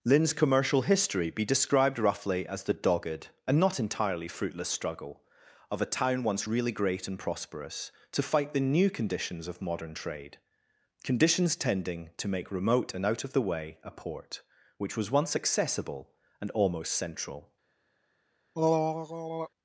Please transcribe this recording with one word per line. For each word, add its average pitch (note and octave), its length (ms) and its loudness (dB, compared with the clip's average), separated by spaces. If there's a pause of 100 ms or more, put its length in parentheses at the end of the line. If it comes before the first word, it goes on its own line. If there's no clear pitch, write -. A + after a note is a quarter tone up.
Lynn's D3+ 300 6
commercial C3+ 480 4
history A2+ 480 2
be G#2+ 160 -2
described C3+ 540 2
roughly F#2+ 480 0
as G2 160 -6
the G#2 100 0
dogged E2+ 560 0 (160)
and D3 140 4
not F#3 200 4
entirely G2 480 -2
fruitless E2+ 400 -4
struggle D2 540 -6 (480)
of G2+ 100 -2
a G#2 60 2
town B2+ 380 0
once G#2 240 0
really A#2+ 260 0
great G2 380 -2
and F#2+ 100 -6
prosperous - 760 -8 (200)
to - 100 0
fight D3 320 0
the C#3 80 2
new D#3 300 4
conditions F2+ 560 -4
of F2+ 120 -8
modern E2+ 360 -4
trade, D2+ 420 -8 (680)
conditions D#3+ 520 4
tending F2 600 -2
to - 100 -6
make F#2+ 240 -2
remote G#2+ 420 2
and F#2+ 140 -2
out A2 160 0
of C3+ 100 -10
the C#3 80 4
way D#2+ 420 -4
a - 60 -12
port - 520 -10 (360)
which G2 180 -6
was G#2 140 -2
once C#3+ 260 2
accessible - 760 -2 (280)
and G#2+ 120 -6
almost F2 400 2
central. D#2+ 600 -6 (2250)